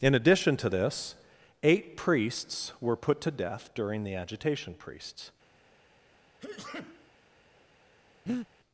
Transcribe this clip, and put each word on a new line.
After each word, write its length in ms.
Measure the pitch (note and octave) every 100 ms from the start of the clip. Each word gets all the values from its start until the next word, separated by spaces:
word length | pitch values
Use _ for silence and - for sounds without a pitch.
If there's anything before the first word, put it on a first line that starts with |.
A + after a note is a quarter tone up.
In 140 | C3+
addition 420 | C3 A#2+ F#3 - C3+
to 120 | A#2
this 480 | F#2 A#2 - - - - - - _
eight 320 | D3+ F#3 - -
priests 720 | - D3 A2 - - - - -
were 160 | A#2+
put 240 | A2+ - C#3+
to 120 | E3
death 400 | D3 F2 G#2 -
during 300 | - G#2 G#2+
the 100 | G#2
agitation 580 | F#2+ F2 G#2+ D#3 D3 -
priests. 600 | F2 - - - - - _ _ _ _ _ _ _ _ _ _ _ E4 G4 - E4+ - - - _ _ _ _ _ _ _ _ _ _ _ - B3 A3+ _ _